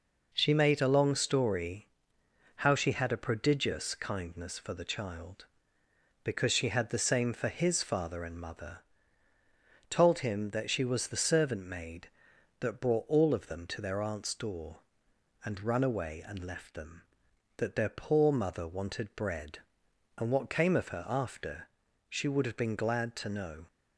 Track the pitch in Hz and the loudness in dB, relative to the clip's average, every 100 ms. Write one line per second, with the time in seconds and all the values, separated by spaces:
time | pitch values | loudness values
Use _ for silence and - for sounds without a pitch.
0 | _ _ _ - - 151 147 147 131 139 | _ _ _ 0 4 6 6 6 6 6
1 | 143 135 - 135 120 90 85 95 _ _ | 6 2 2 2 4 0 -2 -8 _ _
2 | _ _ _ _ _ - 139 143 - - | _ _ _ _ _ 0 2 4 2 0
3 | 127 117 - 113 147 143 113 78 - - | -2 -2 -2 0 2 2 0 -2 -6 -8
4 | - 101 85 87 87 - - 90 85 - | -6 -4 -6 -8 -10 -10 -8 -8 -6 -6
5 | 98 85 85 95 - _ _ _ _ _ | -6 -8 -12 -16 -20 _ _ _ _ _
6 | _ _ - - 123 - 123 120 110 117 | _ _ -6 0 2 2 2 0 0 0
7 | - 131 120 113 113 - 170 170 - 101 | 2 2 2 0 -4 0 0 0 -2 -2
8 | 85 87 82 85 82 80 73 87 _ _ | -2 -6 -6 -8 -10 -10 -12 -14 _ _
9 | _ _ _ _ _ _ _ - _ - | _ _ _ _ _ _ _ -20 _ 6
10 | 170 165 123 101 104 107 110 - 123 123 | 6 6 0 -2 -2 -4 -4 -2 0 -2
11 | - 113 - 160 151 104 90 90 82 82 | -2 -4 2 4 2 -2 -6 -10 -8 -12
12 | - _ _ _ _ _ 123 104 123 113 | -16 _ _ _ _ _ -6 -2 0 0
13 | - 151 160 113 - 82 87 - 101 98 | 4 4 6 4 -2 -10 -8 -6 -2 -2
14 | 107 107 - - 110 87 78 80 _ _ | -2 -4 -8 -6 -6 -6 -10 -14 _ _
15 | _ _ _ _ 107 98 107 120 135 107 | _ _ _ _ -8 -4 0 2 2 0
16 | 82 80 92 101 90 85 - - 80 85 | -4 -8 -8 -8 -8 -10 -10 -12 -12 -16
17 | _ _ _ _ _ - 113 - 104 - | _ _ _ _ _ -4 -2 0 0 -2
18 | - 151 151 139 92 87 82 92 98 - | 2 6 6 4 0 -2 -6 -4 -4 -4
19 | - - 104 80 76 - _ _ _ _ | -8 -4 -2 -2 -8 -16 _ _ _ _
20 | _ - 117 135 123 - 175 156 - 87 | _ -4 0 0 0 2 4 4 0 -8
21 | 85 127 123 - 80 78 - _ _ _ | -2 -2 -2 -6 -10 -10 -14 _ _ _
22 | _ - 147 139 120 - 117 107 110 117 | _ -4 0 0 0 -2 -2 0 2 2
23 | 117 - 110 104 90 78 82 _ _ | -2 -4 -6 -4 -6 -10 -16 _ _